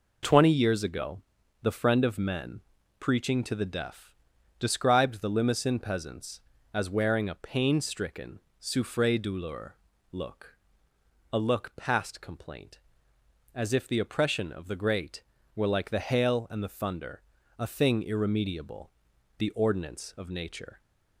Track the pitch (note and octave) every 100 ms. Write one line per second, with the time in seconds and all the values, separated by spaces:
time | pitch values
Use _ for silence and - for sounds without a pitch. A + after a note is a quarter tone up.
0 | _ _ - C#3+ D#3+ D3 A2+ A2 F#2+ E2
1 | C2+ F2+ _ _ _ _ A2 - A#2+ A#2+
2 | B2+ G#2 G2 F2+ A#1+ - _ _ _ _
3 | - B2 - B2+ - G#2 G2 F2 C#2 -
4 | - _ _ _ _ _ A#2+ - C3 B2
5 | C3 A2 G#2 G#2+ A#2+ A#2 C3 B2 - F#2
6 | D2+ A#1+ - - _ _ _ G#2+ F#2 G2+
7 | G#2+ A2 G#2 E2 - C3 C3 D3+ - -
8 | F2+ - B1 - _ _ - C3 A2+ -
9 | A#2 A#2 G#2 F#2 E2+ B1+ A1 - _ _
10 | _ F#2 B1+ - - _ _ _ _ _
11 | _ _ _ A2+ A2 A#2+ - - - A#2+
12 | - - - E2+ - C2 G1+ - _ _
13 | _ _ _ _ _ - A2 B2+ - A#2
14 | G2+ - D3+ - F2+ - F2+ F#2 G#2+ G#2
15 | D2+ - _ _ _ - G#2 G2 - G#2+
16 | - B2 B2 A#2+ A#2 A2 G2+ - G2+ F2
17 | D2 - _ _ _ - A#2 - C#3 A2+
18 | - G#2+ G#2 G#2+ G2 E2+ C#2+ A1 - _
19 | _ _ _ _ G#2+ - A2 G2 D#2 A#1+
20 | - - F2+ F2+ E2 - - - _ _
21 | _ _